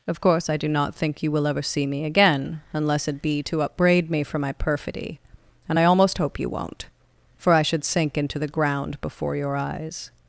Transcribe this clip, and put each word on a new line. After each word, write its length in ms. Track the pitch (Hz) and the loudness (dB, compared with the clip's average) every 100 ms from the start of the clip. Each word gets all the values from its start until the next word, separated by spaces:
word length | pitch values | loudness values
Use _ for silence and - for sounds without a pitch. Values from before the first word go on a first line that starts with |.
| - | -6
Of 120 | 170 | 0
course 300 | 190 165 - | 2 2 0
I 80 | 151 | -2
do 100 | 151 | 0
not 280 | 151 143 | 0 -2
think 260 | - 156 147 | -2 -4 -2
you 100 | 156 | -2
will 160 | 151 147 | 0 0
ever 140 | 143 | -2
see 240 | 143 147 | -2 -2
me 200 | 139 139 | -2 -4
again 560 | 156 156 196 139 139 160 - | 0 4 6 4 -2 -8 -6
unless 340 | 156 151 147 - | -2 0 0 -2
it 140 | 139 | -4
be 220 | 151 147 | -2 -2
to 180 | 147 160 | -2 -2
upbraid 480 | 147 - 180 180 165 | -2 2 4 4 2
me 140 | 160 | -2
for 160 | 143 151 | -2 -4
my 120 | 139 | -4
perfidy, 680 | 139 - 147 - - - 156 _ - _ _ - | -2 -2 -2 -4 -8 -10 -12 _ -20 _ _ -2
and 100 | 165 | 4
I 60 | |
almost 340 | 170 185 190 - | 6 6 4 2
hope 220 | 147 - | -4 -4
you 80 | - | -6
won't, 380 | - - - - _ _ _ _ _ | -6 -8 -12 -18 _ _ _ _ _
for 140 | - | 4
I 100 | 165 | 4
should 220 | 151 160 | 4 -2
sink 340 | - 175 156 156 | -2 0 0 -2
into 200 | 143 147 | -4 -4
the 100 | 139 | -4
ground 500 | 156 147 143 143 147 | 0 0 0 -4 -6
before 340 | 151 - 147 143 | -8 -6 -4 -2
your 200 | 143 139 | -2 -4
eyes. 540 | 143 139 160 170 - _ | -4 -6 -10 -12 -16 _